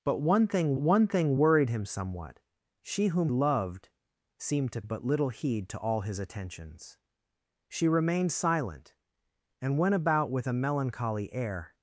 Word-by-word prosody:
But 140 - 0
one 180 +10 +4
thing 165 -9 +1
one 180 +10 +5
thing 165 -9 +2
worried 155 -2 +6
him 115 -3 -3
somewhat. 90 -9 -8 0.4
She 205 +1 0
whom 170 -4 +1
loved 125 -9 0 0.5
seemed 140 -4 -2
to 115 - -6
but 110 +2 -8
little 145 +1 +1
heed 115 - -4
to - - -7
all 110 0 -2
his 100 -1 -6
attentions. 90 -5 -11 0.7
She 165 - 0
remained 170 +1 +2
silent, 145 - -2 0.7
and 135 +3 -1
went 190 +4 +3
about 155 -5 +2
with 130 0 -3
a 125 - -1
melancholy 125 -6 -2
air. 100 -11 -6
135 Hz, 150 wpm, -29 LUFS, 105-160 Hz, 0.7 s, worried